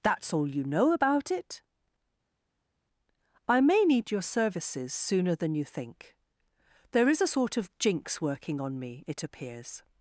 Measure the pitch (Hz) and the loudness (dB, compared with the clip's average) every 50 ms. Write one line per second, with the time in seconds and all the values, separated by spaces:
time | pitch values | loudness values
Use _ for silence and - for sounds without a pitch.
0 | - 214 - - - - - 156 147 143 135 143 135 139 143 165 247 311 339 320 | 2 0 0 0 -4 -4 -2 -2 -2 -2 -2 -4 -4 -2 0 2 4 4 4 4
1 | 269 269 285 285 269 - 359 359 - _ - - _ _ _ _ _ _ _ _ | 2 2 2 0 -2 -4 -6 -6 -6 _ -18 -20 _ _ _ _ _ _ _ _
2 | _ _ _ _ _ _ _ _ _ _ _ _ _ _ _ _ _ _ _ _ | _ _ _ _ _ _ _ _ _ _ _ _ _ _ _ _ _ _ _ _
3 | _ _ _ _ _ _ _ _ _ - 240 254 269 294 370 440 415 339 277 240 | _ _ _ _ _ _ _ _ _ 2 4 6 6 6 6 6 6 6 4 4
4 | 220 - 214 202 180 - - 240 220 220 185 170 - - - 139 127 127 - - | 2 0 -4 -4 -4 -2 -2 0 0 0 -2 -4 -8 -8 -8 -8 -8 -8 -8 -8
5 | - - 196 185 180 180 170 - 170 156 156 151 143 - - 143 123 117 - _ | -4 0 0 2 2 2 0 0 -2 -2 -2 -2 -4 -6 -8 -10 -10 -10 -14 _
6 | - - _ _ _ _ _ _ _ _ _ _ _ _ _ _ _ _ - 240 | -20 -20 _ _ _ _ _ _ _ _ _ _ _ _ _ _ _ _ 2 4
7 | 247 269 311 - 381 320 - 277 254 226 - 240 196 - _ _ - 220 180 160 | 4 4 4 2 0 0 2 0 0 0 -2 -4 -6 -6 _ _ 0 0 0 0
8 | - - - - 170 147 139 - - - 151 139 135 135 135 131 127 123 120 127 | -4 -8 -6 -4 -2 -4 -4 -4 -6 -6 -6 -4 -4 -6 -6 -8 -8 -10 -12 -12
9 | - - - - - - - - 147 123 117 117 120 - - - _ _ _ _ | -10 -10 -8 -8 -8 -12 -10 -12 -12 -12 -12 -14 -16 -16 -18 -18 _ _ _ _